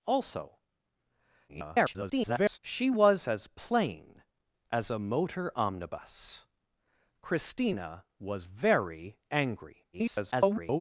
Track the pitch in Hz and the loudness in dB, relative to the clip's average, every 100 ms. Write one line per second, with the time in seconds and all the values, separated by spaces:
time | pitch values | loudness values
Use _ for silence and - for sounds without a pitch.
0 | - 262 - 87 73 _ _ _ _ _ | 2 0 0 -8 -10 _ _ _ _ _
1 | _ _ _ _ _ 147 151 87 160 95 | _ _ _ _ _ -12 -2 2 2 0
2 | 101 269 165 120 202 - - - 262 233 | -4 -2 0 2 2 0 -8 -2 0 6
3 | 208 196 - 107 - - - 233 156 80 | 6 6 0 -4 -4 -18 0 2 2 -2
4 | 76 - _ _ _ _ _ 117 110 110 | -16 -20 _ _ _ _ _ -2 0 -2
5 | 101 123 180 - 180 - 104 92 87 - | 0 0 0 -4 -4 0 0 0 -8 -10
6 | - - - - _ _ _ _ _ _ | -12 -14 -14 -14 _ _ _ _ _ _
7 | _ _ - 165 - - 247 113 82 87 | _ _ -2 -2 -2 -2 0 0 -6 -12
8 | _ _ 98 101 87 98 202 175 92 80 | _ _ -6 -6 -6 0 4 4 2 -8
9 | 90 - _ 147 135 104 76 - _ 180 | -12 -16 _ 0 0 -4 -10 -20 _ -6
10 | 226 - 202 127 196 208 165 151 | -2 -2 -2 2 2 2 -2 -2